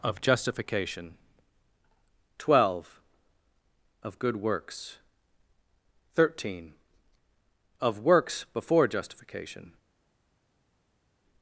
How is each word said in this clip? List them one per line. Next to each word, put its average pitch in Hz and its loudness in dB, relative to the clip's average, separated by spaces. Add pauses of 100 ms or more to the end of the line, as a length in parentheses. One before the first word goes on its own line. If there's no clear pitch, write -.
Of 113 -2
Justification. 101 -2 (1300)
Twelve. 101 2 (1000)
Of 104 -10
Good 120 -2
Works. 101 -6 (1160)
Thirteen. 92 -2 (1040)
Of 113 0
Works 156 2
before 156 2
Justification. 90 -10 (1700)